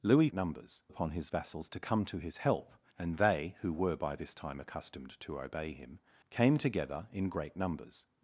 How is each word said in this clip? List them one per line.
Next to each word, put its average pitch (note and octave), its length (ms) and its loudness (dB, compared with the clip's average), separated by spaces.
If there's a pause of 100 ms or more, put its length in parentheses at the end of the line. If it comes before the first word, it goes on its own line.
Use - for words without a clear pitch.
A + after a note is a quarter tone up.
Louis C#3 300 8
numbers F2+ 540 -2
upon E2 240 0
his D#2+ 180 -4
vassals E2 420 -4
to - 100 -10
come G#2+ 240 2
to F#2 140 -4
his D#2 200 -6
help, - 340 0 (260)
and E2+ 200 -2
they, F#2 420 4
who F2 120 0
were E2+ 240 2
by D2 180 -2
this D2+ 200 -8
time C#2 260 -8
accustomed - 600 -10
to C#2+ 200 -6
obey D#2 320 -6
him, C2+ 260 -14 (320)
came B2+ 260 6
together E2+ 540 -2
in F#2+ 180 -2
great F2 280 -4
numbers. F2+ 500 -4 (180)